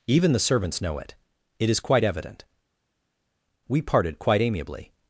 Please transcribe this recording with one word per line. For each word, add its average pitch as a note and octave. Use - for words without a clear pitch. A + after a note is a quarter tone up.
"Even E3+
the B2+
servants G2
know D#2+
it. -
It A2+
is A2
quite A#2+
evident." F2
"We D3
parted F2
quite G#2+
amiably." E2+